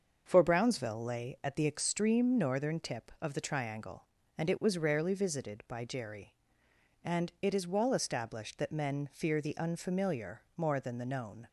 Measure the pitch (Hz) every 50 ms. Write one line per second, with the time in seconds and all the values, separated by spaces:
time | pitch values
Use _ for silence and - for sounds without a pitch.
0 | _ _ _ _ _ - - 185 160 170 170 175 220 247 214 - 123 117 107 113
1 | 117 120 120 120 120 127 147 _ - 175 - - 151 151 - - - - - -
2 | 208 220 226 240 247 247 254 240 170 131 127 139 143 151 160 165 - - 139 110
3 | - - - _ - 151 139 156 - - 156 139 120 110 107 110 101 92 90 -
4 | - _ _ _ _ _ _ - 160 170 190 - - 214 185 175 156 151 147 151
5 | 160 180 196 185 202 180 147 139 - 104 104 110 - - 131 117 120 117 - 131
6 | 117 104 107 101 95 - _ _ _ _ _ _ _ _ _ _ _ _ _ _
7 | - 160 175 175 175 165 _ _ - 196 190 202 175 175 185 202 226 262 247 170
8 | - - 151 123 113 113 - 113 107 - - - 151 - 160 151 147 139 139 143
9 | 147 139 - - - 160 156 151 143 151 - - 165 170 170 165 - 190 185 185
10 | 196 190 160 120 101 90 - - _ _ _ - 165 156 143 135 - 127 120 120
11 | 123 123 135 131 120 104 98 110 120 -